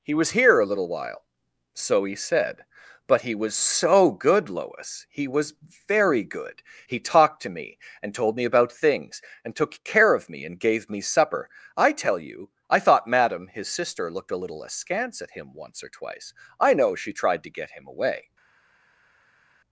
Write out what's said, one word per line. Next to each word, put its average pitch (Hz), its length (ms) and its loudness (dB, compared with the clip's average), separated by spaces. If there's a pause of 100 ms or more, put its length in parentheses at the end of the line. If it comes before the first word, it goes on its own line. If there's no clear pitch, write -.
"He 147 100 -6
was 156 180 0
here 220 280 6
a 107 60 4
little 98 220 -2
while." 67 380 -8 (500)
"So 101 300 0
he 98 100 -6
said. - 500 -2 (400)
But 123 160 4
he 120 140 -4
was 104 200 -4
so 180 540 4
good, 131 400 2
Lois! - 640 -10
He 143 160 -6
was 143 260 -4
very 185 720 0
good. - 400 -14 (240)
He 123 140 -6
talked - 420 4
to 107 60 -8
me, 73 300 -12 (220)
and 104 140 -8
told 110 220 0
me 123 80 -2
about 120 260 4
things, 123 500 0 (220)
and - 140 -12
took - 260 -4
care 214 320 4
of 98 140 -4
me, 71 160 -14
and 87 160 -14
gave 110 280 0
me 104 120 -8
supper. - 480 -2 (280)
I 254 140 4
tell 123 260 -2
you, 73 360 -14 (160)
I - 100 2
thought - 300 2
madam 107 400 0
his 101 180 -12
sister - 420 -8
looked 90 220 -10
a 95 60 -2
little 82 260 -10
askance 214 580 -10
at - 100 -14
him 73 220 -16
once 67 300 -18
or 69 60 -18
twice. - 440 -16 (280)
I 262 140 4
know 117 200 2
she 98 180 -10
tried 87 300 -2
to 80 160 -16
get 78 140 -10
him 67 160 -20
away." 87 420 -6 (1400)